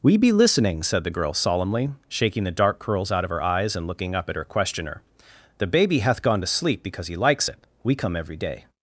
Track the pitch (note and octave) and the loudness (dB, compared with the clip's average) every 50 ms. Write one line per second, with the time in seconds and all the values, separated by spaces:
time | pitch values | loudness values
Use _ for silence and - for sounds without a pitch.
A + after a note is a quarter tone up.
0 | - C3+ G3+ G#3+ B3 A#3+ G#3+ G#3 A#3+ A3+ - - A2+ G2 E2+ D#2+ D#2 - - F#2 | 6 6 6 6 6 4 6 6 6 6 6 4 2 2 0 -2 -2 0 -2 0
1 | D#2 E2+ D#2 F2+ E2 D2 D2+ - - F#2+ F2 F2+ F#2 G2 G#2+ A#2 C3 C#3+ C#3 - | -2 -2 -2 -2 -2 -2 -2 0 0 0 0 2 0 0 0 -2 -2 -4 -6 -10
2 | _ _ - - A#2 G#2+ - A2+ G2 F#2 D#2+ - G#2 G2+ G2+ _ - - G#2+ F#2 | _ _ -2 0 0 0 0 -2 -4 -2 0 2 2 2 2 _ -4 -2 -2 -2
3 | G2 - G2+ F2+ F2 F2+ E2+ E2+ D2+ F2+ F2+ F#2 G2+ A2 - F2 E2 E2+ F2+ - | 0 0 -2 -2 -2 -2 -4 -2 0 0 0 0 0 -2 -4 -4 -6 -6 -6 -6
4 | F#2+ F2+ F#2 F#2 E2 - D#2+ D#2+ D#2 _ - G#2+ F#2+ - - - E2 D2 - - | -4 -4 -2 -4 -4 -4 -8 -8 -8 _ -2 -2 -2 0 -2 -6 -8 -8 -10 -14
5 | _ _ _ _ _ - - - _ _ _ _ G#2 F2+ - E3 G3+ F#3+ F3 C3 | _ _ _ _ _ -20 -20 -20 _ _ _ _ -2 0 2 2 2 2 2 0
6 | G2 B2+ A#2 - - B2+ A2 G2 F2 - - - F3 E3+ A2+ - - G2 - - | 2 2 0 2 2 2 2 2 0 -2 -4 -2 0 -2 -2 -2 -6 -10 -10 -8
7 | F2 E2 E2+ E2+ A2 C#3+ D3 - - - - _ _ _ _ _ _ A#2 C#3 C#3 | -10 -8 -6 0 2 2 2 2 -2 -6 -6 _ _ _ _ _ _ -2 -2 0
8 | - F#2+ E2+ E2 D#2+ E2 D#2+ E2 F#2+ D#2+ B1 - - _ _ _ | -2 -4 -2 -4 -6 -8 -8 -8 -6 -6 -8 -10 -14 _ _ _